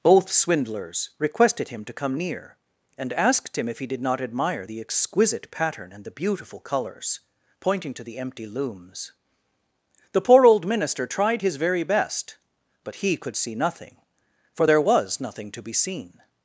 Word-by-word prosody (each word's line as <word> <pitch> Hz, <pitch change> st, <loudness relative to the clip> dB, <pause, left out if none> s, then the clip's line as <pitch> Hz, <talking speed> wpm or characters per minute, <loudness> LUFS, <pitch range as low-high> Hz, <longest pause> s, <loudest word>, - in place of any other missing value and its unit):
Both 190 Hz, +2 st, +7 dB
swindlers 115 Hz, -, +1 dB
requested 225 Hz, +10 st, +3 dB
him 105 Hz, -, -11 dB
to -, -, -12 dB
come 135 Hz, -1 st, -4 dB
near, 170 Hz, +1 st, -6 dB, 0.4 s
and -, -, -6 dB
asked -, -, +1 dB
him -, -, -2 dB
if 115 Hz, -, -8 dB
he 135 Hz, -, -5 dB
did 130 Hz, -1 st, -6 dB
not 130 Hz, 0 st, -1 dB
admire 120 Hz, -6 st, -3 dB
the 110 Hz, +3 st, -10 dB
exquisite 210 Hz, -, 0 dB
pattern 155 Hz, -, -4 dB
and 100 Hz, 0 st, -17 dB
the -, -, -11 dB
beautiful 195 Hz, +5 st, -5 dB
colours, -, -, -4 dB, 0.4 s
pointing 185 Hz, -8 st, -2 dB
to 120 Hz, -, -12 dB
the 115 Hz, +1 st, -12 dB
empty 130 Hz, -3 st, -8 dB
looms. 105 Hz, -6 st, -8 dB, 1.0 s
The 190 Hz, -, +3 dB
poor 250 Hz, +4 st, +9 dB
old 215 Hz, -6 st, +7 dB
minister 205 Hz, -, -1 dB
tried 215 Hz, -, 0 dB
his 190 Hz, -6 st, 0 dB
very 170 Hz, +4 st, 0 dB
best, 200 Hz, +6 st, -1 dB, 0.5 s
but -, -, -11 dB
he 195 Hz, -4 st, 0 dB
could -, -, -9 dB
see 115 Hz, -, -2 dB
nothing, -, -, -4 dB, 0.6 s
for 160 Hz, -, +3 dB
there 155 Hz, -1 st, +6 dB
was 95 Hz, -9 st, +2 dB
nothing 110 Hz, -4 st, -9 dB
to -, -, -11 dB
be 115 Hz, -, -11 dB
seen. 175 Hz, -, -2 dB
140 Hz, 170 wpm, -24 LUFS, 115-190 Hz, 1.0 s, poor